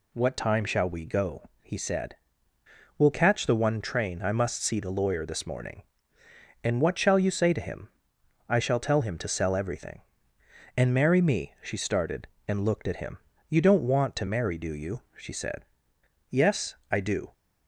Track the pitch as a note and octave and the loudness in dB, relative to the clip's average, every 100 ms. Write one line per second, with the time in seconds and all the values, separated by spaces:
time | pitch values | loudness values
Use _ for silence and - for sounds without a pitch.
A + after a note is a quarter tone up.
0 | _ A#2+ B2 - A2 G#2+ G#2 G#2 F#2 E2+ | _ -2 -2 0 0 0 0 0 0 -4
1 | D#2+ G2 G2 - - _ _ G#2 - E2+ | -2 -2 -2 -6 -18 _ _ -8 -4 -4
2 | A#1 - _ _ _ _ _ - _ _ | -4 -14 _ _ _ _ _ -20 _ _
3 | D3 - F3 G#3 - A2+ A2 A2 - B2+ | 4 6 2 4 0 2 2 0 -4 -4
4 | G#2 F2 F#2+ A2+ A#2+ - - G#2+ F#2 F#2+ | -4 -4 -2 0 -2 -2 -4 -4 -2 0
5 | G2 F2 D#2 D#2 - B1+ A1+ - _ _ | 0 0 -4 -8 -8 -10 -10 -14 _ _
6 | _ _ - - - _ A#2 A#2+ D#3+ - | _ _ -20 -20 -20 _ -2 2 2 2
7 | G3+ G3 F#3+ - F3 E3+ E2 G1+ G2+ _ | 4 4 4 2 0 0 -4 -12 -14 _
8 | _ _ _ _ - A#2+ - A#2+ - D3 | _ _ _ _ -2 0 2 -2 2 0
9 | A2 E2+ - - F#2+ F#2+ F#2+ D2 G1+ G1+ | 0 -6 -6 0 0 0 -2 -8 -10 -16
10 | _ _ _ _ _ - - - B2+ B2+ | _ _ _ _ _ -20 -8 0 2 4
11 | D3+ F3+ F3 G#2 C#2+ _ - G2+ - G2+ | 4 4 4 0 -4 _ -10 -8 -2 -2
12 | E2 C2 - _ - G2+ G#2 G#2 - E2+ | -2 -6 -8 _ -4 0 0 -2 -4 -6
13 | - - _ _ _ D#3 F#3 G3 B2 C3+ | -8 -12 _ _ _ 4 6 4 4 2
14 | C3+ - F#2+ A2 A2+ E2 E2 D2+ D#2 A#2 | 0 -2 -4 -2 -2 -2 -6 -6 -6 -8
15 | _ - - - - - _ _ _ _ | _ -16 -12 -8 -8 -8 _ _ _ _
16 | _ _ _ B2+ E3+ - - - _ G#2 | _ _ _ 2 2 0 -8 -14 _ -2
17 | G2 F2+ C#2 _ _ _ | 0 -2 -4 _ _ _